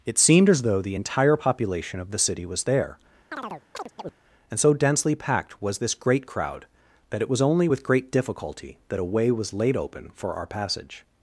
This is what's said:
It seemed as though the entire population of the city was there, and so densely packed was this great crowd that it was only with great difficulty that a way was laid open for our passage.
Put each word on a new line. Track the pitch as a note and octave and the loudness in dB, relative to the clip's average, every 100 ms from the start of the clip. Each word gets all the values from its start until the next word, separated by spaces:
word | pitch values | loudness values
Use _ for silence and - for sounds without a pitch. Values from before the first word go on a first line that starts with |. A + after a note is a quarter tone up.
It | - - | -4 2
seemed | - E3+ G3 | 6 8 8
as | D#3 | 4
though | A#2+ G2 | 2 0
the | G2 | 0
entire | F#2+ G2 - C#3 | -6 -4 2 4
population | D3+ C3+ B2 G#2+ F2 - F#2+ | 4 0 0 -2 -4 -6 -10
of | F#2 | -6
the | G2+ | -2
city | - F2 | -2 -2
was | F2 F2+ | -6 -4
there, | - C3+ C2+ - _ _ _ D4+ A#3 F3 _ - G4+ - - _ _ _ _ | 0 0 -2 -8 _ _ _ -12 -12 -14 _ -14 -14 -12 -14 _ _ _ _
and | G#2+ | 2
so | D3+ | 2
densely | C#3+ C#3 D3 D3+ D3+ | 4 2 2 0 -2
packed | - A#2 - - | 0 -2 -2 -6
was | G2+ G2 | -4 -2
this | A#2 | -4
great | - B2 C3+ C3 | -2 2 2 0
crowd | - D2+ C#2 - _ _ _ _ | -6 -6 -8 -16 _ _ _ _
that | G#2+ | -6
it | G#2+ | -2
was | B2+ | 2
only | C3+ E3+ | 2 4
with | F3 C3 | 2 0
great | - C3 B2+ | 2 0 2
difficulty | B2+ B2 - D#2 D2 C#2 - _ | -2 -2 -8 -10 -10 -16 -18 _
that | F#2+ | -6
a | |
way | F2+ G#2+ A#2 | -2 0 2
was | A2+ G2+ | 0 -4
laid | G2 A#2 B2+ | -2 0 0
open | C#2+ C#2 - | -4 -10 -18
for | - G2 | -8 -6
our | E2 E2+ | -6 -8
passage. | G#2 G2+ - D#2+ - _ _ | -8 -6 -8 -10 -20 _ _